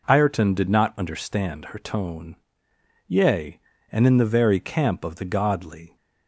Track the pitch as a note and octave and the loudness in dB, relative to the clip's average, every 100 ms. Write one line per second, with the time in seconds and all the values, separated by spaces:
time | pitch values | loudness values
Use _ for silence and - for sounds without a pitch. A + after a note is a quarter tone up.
0 | - C#3 D3 - G2+ F#2+ F#2+ G#2+ A2 - | 4 4 4 2 0 2 2 2 2 -2
1 | F2 D#2+ - G#2 F#2+ D#2 D2 - - G#2+ | -8 -6 -6 -4 -4 -6 -14 -14 -8 -6
2 | F2+ E2 D#2+ E2+ _ _ _ _ _ _ | -6 -8 -12 -18 _ _ _ _ _ _
3 | _ F#3 F3+ F#2+ D2+ - _ _ _ G#2+ | _ 2 2 0 -4 -16 _ _ _ 2
4 | B2+ B2+ A2+ A#2 A2+ F#2+ - - C#3 F#2 | 4 4 4 2 4 2 0 -2 -2 -2
5 | E2+ D#2+ F#2+ G2 G#2 F#2+ E2+ D#2+ E2+ _ | -6 -8 -4 -2 0 -2 -6 -16 -18 _
6 | _ _ | _ _